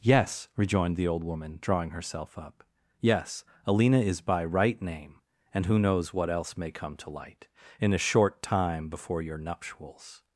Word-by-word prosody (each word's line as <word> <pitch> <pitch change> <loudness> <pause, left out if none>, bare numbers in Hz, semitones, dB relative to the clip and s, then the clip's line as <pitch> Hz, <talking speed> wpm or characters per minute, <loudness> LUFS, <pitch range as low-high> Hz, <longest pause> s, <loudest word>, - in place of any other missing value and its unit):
"Yes," 130 0 +4
rejoined 95 -4 +2
the 90 -1 +1
old 85 -1 -1
woman, 80 -1 -8
drawing 85 -4 0
herself 85 +1 -9
up - - -15 0.4
"yes, - - +2 0.2
Alina 115 +6 +6
is 95 -8 +1
by 85 -1 0
right 95 +7 +2
name, 75 -6 -10 0.3
and 95 -1 0
who 110 +3 +4
knows 95 -5 +2
what 90 -2 -1
else 85 -1 -3
may 85 -3 -6
come 75 -1 -9
to - - -13
light, - - -14 0.3
in 105 -2 +3
a 85 -3 +2
short - - +4
time, 85 -5 -1
before 85 +1 -5
your 80 -1 -8
nuptials?" 85 +2 -11
85 Hz, 175 wpm, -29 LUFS, 80-95 Hz, 0.4 s, Alina